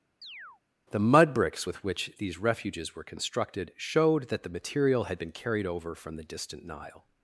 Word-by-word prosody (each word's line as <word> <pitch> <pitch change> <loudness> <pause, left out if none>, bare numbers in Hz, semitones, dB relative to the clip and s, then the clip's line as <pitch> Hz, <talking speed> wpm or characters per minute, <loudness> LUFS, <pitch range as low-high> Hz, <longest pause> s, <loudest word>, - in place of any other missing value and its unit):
The 105 - -2
mud 150 +8 +8
bricks 115 - 0
with - - -8
which - - -3
these 95 -5 -5
refuges 100 -6 -2
were - - -12
constructed - - -5
showed 155 -5 +3
that 110 - -3
the 90 - -10
material 130 +6 +1
had 95 -2 -5
been 85 -1 -8
carried 105 +2 -3
over 85 -2 -6
from 80 +1 -12
the 80 - -11
distant 75 - -10
Nile. - - -14
105 Hz, 175 wpm, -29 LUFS, 85-125 Hz, -, mud